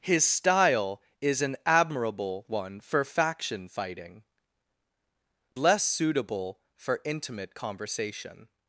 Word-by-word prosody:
His 170 -4 +5
style 170 - +4 0.2
is 140 0 +1
an 135 -2 -2
admirable 115 - +1
one 100 -3 -6
for 140 +5 0
faction 160 - -2
fighting, 90 +3 -10 1.3
less 180 +9 +5
suitable 105 - 0 0.2
for - - -3
intimate 135 -10 -6
conversation. 105 +2 -7
120 Hz, 95 wpm, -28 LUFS, 100-160 Hz, 1.3 s, His